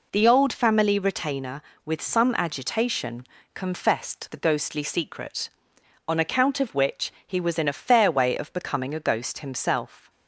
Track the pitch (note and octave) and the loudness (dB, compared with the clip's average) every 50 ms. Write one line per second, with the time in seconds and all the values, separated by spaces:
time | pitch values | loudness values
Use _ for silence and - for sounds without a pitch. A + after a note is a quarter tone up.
0 | _ _ - G#3 G#3+ A#3 B3 C4+ C#4 C4 - - B3 A3+ G#3+ G#3+ G#3 G#3 G3+ G3+ | _ _ 0 4 6 6 6 6 4 2 0 0 2 2 4 4 4 4 2 2
1 | F3+ G3 F#3+ - - D#3 C#3+ C#3 C3+ B2+ C3 D3+ _ - _ _ _ D#3 D#3+ D#3 | 0 -2 -2 -2 -4 -4 -4 -2 -4 -6 -10 -12 _ -18 _ _ _ -4 -4 -4
2 | - - - A3+ A#3+ B3+ - - F3+ D#3+ - - B2 - - G#3+ A#3+ B3 - - | -4 0 2 2 4 4 2 0 -2 -2 -4 -6 -8 -4 -2 -2 0 0 -2 -4
3 | - A#2 A#2 A#2+ B2+ _ - - _ _ _ - F#3+ F#3 F3+ - - A3 D#3+ B2+ | -4 -6 -6 -8 -12 _ -20 -20 _ _ _ -6 -4 -4 -4 0 2 2 2 2
4 | - - - _ - - - C#3+ - E3 D#3 D3+ - - - D3+ D3 - - F3 | -4 -12 -12 _ -12 -12 -10 -2 0 0 0 0 -2 -6 -6 -6 -6 -4 -4 -4
5 | D3+ - - - A#2 - _ - - - _ _ _ _ _ _ _ _ _ _ | -6 -6 -10 -12 -12 -10 _ -10 -10 -10 _ _ _ _ _ _ _ _ _ _
6 | _ - E3 E3 D#3+ - - B3 B3+ C#4+ C4 - C#4 A3 - C#3 C3+ C#3 - - | _ -2 0 0 0 0 2 2 2 2 2 0 -2 0 2 2 2 2 0 -6
7 | - - _ _ _ _ - F3+ E3+ E3+ D#3+ E3+ D3+ D3 C#3 - - - B3 A#3 | -10 -10 _ _ _ _ -4 -2 -2 0 0 0 -2 -2 -2 -4 0 4 4 6
8 | G#3+ F#3 C#3+ C3 B2+ B2+ B2 - D3+ - _ - - - - C3 C3 C3+ D3 D#3+ | 6 4 4 2 2 2 0 -2 -6 -6 _ -8 -6 -4 -4 -4 -2 -4 -6 -2
9 | - C#3+ A#2 A2+ B2 - - - - C#3 B2+ - - F3 D3 B2 A#2+ - - - | 0 0 0 0 -2 -8 -10 -8 -8 -8 -8 -4 -2 0 0 0 -2 -8 -16 -20
10 | _ _ _ _ _ | _ _ _ _ _